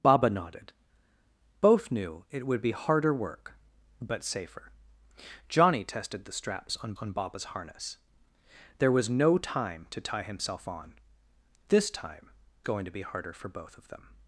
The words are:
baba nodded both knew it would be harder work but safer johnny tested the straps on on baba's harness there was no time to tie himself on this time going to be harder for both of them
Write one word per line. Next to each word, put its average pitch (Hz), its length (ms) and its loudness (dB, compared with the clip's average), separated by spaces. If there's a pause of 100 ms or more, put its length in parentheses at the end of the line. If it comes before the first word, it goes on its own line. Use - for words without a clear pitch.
baba 131 260 6
nodded 87 440 -6 (840)
both 214 320 6
knew 90 400 -4
it 131 160 -6
would 127 140 0
be 113 100 2
harder 156 420 2
work 107 420 -6 (460)
but 117 220 -4
safer - 480 -10 (760)
johnny 160 360 4
tested 101 420 -8
the 101 60 -14
straps - 460 -8
on 110 180 -8
on 104 160 -8
baba's 95 340 -6
harness - 540 -12 (800)
there 131 120 6
was 127 180 4
no 151 300 4
time 92 520 -6
to - 100 -10
tie 107 220 -6
himself 98 440 -8
on 82 280 -12 (760)
this 208 200 4
time - 420 -14 (320)
going 104 240 -2
to 87 40 -10
be 95 120 -10
harder 87 320 -8
for - 140 -12
both 85 280 -14
of - 120 -20
them - 260 -18 (140)